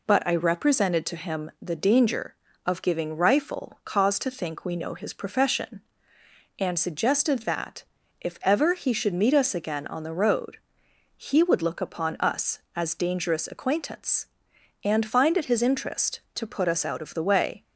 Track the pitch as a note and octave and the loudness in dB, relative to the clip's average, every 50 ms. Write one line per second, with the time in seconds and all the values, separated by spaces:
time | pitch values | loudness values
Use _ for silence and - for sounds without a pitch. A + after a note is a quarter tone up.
0 | _ - G#3 F#3+ - F3 E3+ E3 E3+ E3+ E3+ E3+ - D4 C4+ - G3+ F#3 F3 E3 | _ 4 2 4 4 2 0 2 2 0 0 2 2 2 2 2 2 2 0 0
1 | D#3+ - F3 D#3+ - F3+ D#3+ D#3 D3+ D#3 _ _ - E3+ E3+ D3+ - G3 A3+ C4 | -2 -4 -8 -6 -6 -6 -4 -4 -6 -8 _ _ -6 -6 -6 0 2 4 6 6
2 | B3 G#3+ - F#2+ - - _ _ _ _ _ _ _ - F#3 - - F3+ E3 D#3+ | 6 4 2 -4 -6 -8 _ _ _ _ _ _ _ -4 -2 0 0 0 0 0
3 | D#3 D#3 D#3 D#3 F3 F#3+ B3+ D4 - - - - - - - _ _ - - G#3 | -2 -4 -2 2 4 4 4 4 0 -4 -8 -8 -8 -12 -16 _ _ -2 0 2
4 | F#3+ G3 G3+ - - - - - - D#3+ D#3+ - - F3+ F3 F3 D#3+ F3 F3 - | 2 2 2 0 -4 -6 -4 -4 -6 -6 -6 -6 -6 -4 -4 -4 -4 -6 -6 -6
5 | - E3+ - - - F#3+ - B3+ C4+ C4 - - - - - F#3 _ _ _ _ | -8 -12 -8 -8 -10 -4 0 0 0 0 0 -4 -6 -8 -12 -18 _ _ _ _
6 | _ _ _ _ _ - - - _ _ _ - F#3+ F3+ F3 E3 - F3+ D#3 - | _ _ _ _ _ -20 -20 -20 _ _ _ -4 -2 -2 0 -2 -2 -4 -2 0
7 | - A#3+ C#4+ D4 - - C#4 A#3+ A3+ F3+ D#3+ - - - _ - - _ _ _ | 2 2 2 2 2 0 0 0 0 -4 -4 -4 -6 -10 _ -18 -20 _ _ _
8 | _ _ _ _ - F3 - - - F#3+ G3+ G#3 C#4+ E4+ F#4 - - C4+ A3+ - | _ _ _ _ -6 -6 -6 0 2 2 4 4 4 0 0 0 0 -2 -2 0
9 | - G#3 F3 F3 G3+ B3 D4 C#4+ B3 - - F3 - E3 D3+ D3 C#3+ - - D#3+ | 0 0 2 4 4 6 6 4 4 2 -2 -4 -4 -4 -6 -6 -6 -6 -8 -6
10 | D#3 D#3+ D#3+ E3+ G3+ A3 E3+ - - - - - _ _ _ _ _ _ _ _ | -6 -6 -2 2 2 2 2 2 -2 -8 -14 -20 _ _ _ _ _ _ _ _
11 | _ _ _ _ - - - D4+ E4+ F4+ C#4+ E3 E3 F3 E3+ - F3 - - - | _ _ _ _ -6 2 4 4 6 6 4 4 2 -2 -2 -2 -6 -6 -4 -4
12 | D#3+ D#3+ - - - F#3 - - - - - - _ _ _ F3 E3+ D#3+ - - | -4 -4 -2 0 0 0 0 -2 -6 -6 -8 -8 _ _ _ -4 -4 -4 -2 -2
13 | F3+ F3 F3+ F3+ - F3+ E3 D#3 - - - - - B3+ C#4+ E4 - - - - | -2 -2 -2 -2 0 -2 -2 -2 -2 -8 -12 -4 -2 -2 -2 -2 -4 -8 -12 -10
14 | - - - - - _ _ _ _ _ _ _ _ _ _ _ - G3+ G#3+ A3 | -6 -6 -6 -6 -8 _ _ _ _ _ _ _ _ _ _ _ -2 0 2 2
15 | A3 A3 - B3 C#4 D#4 E4 E4+ D4 - B3 A3 A#3 B3+ C4+ B3+ - - - - | 0 2 2 4 4 4 2 0 2 2 2 2 4 2 2 0 -2 -6 -4 -4
16 | - - - - _ _ _ - A3+ A3 - - F#3 E3+ E3+ E3 - D#3 C3 - | -4 -4 -6 -8 _ _ _ -8 -8 -6 -2 0 0 0 0 0 -2 -4 -4 -6
17 | D#3 - - E3 D#3+ F#3+ G3+ F3+ G#2+ C2 - - _ _ _ | -8 -6 -4 -2 2 2 2 2 2 0 -4 -12 _ _ _